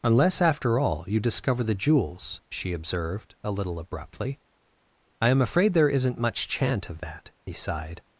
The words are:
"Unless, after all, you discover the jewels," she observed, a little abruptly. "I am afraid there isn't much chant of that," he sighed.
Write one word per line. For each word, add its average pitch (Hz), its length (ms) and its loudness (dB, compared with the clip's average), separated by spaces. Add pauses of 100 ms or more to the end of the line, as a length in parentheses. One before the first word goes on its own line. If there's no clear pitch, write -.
"Unless, 127 380 4
after 135 380 2
all, 87 280 0
you 104 120 0
discover 120 440 0
the 110 120 0
jewels," 98 760 0
she - 240 -4
observed, 85 720 -4
a 107 80 -2
little 98 260 -2
abruptly. 82 600 -8 (840)
"I 117 80 4
am 131 140 4
afraid 180 320 2
there 151 140 6
isn't 127 280 0
much 117 300 -2
chant 131 420 -2
of 85 120 -10
that," - 320 -12 (120)
he 92 80 -10
sighed. 85 480 -6 (180)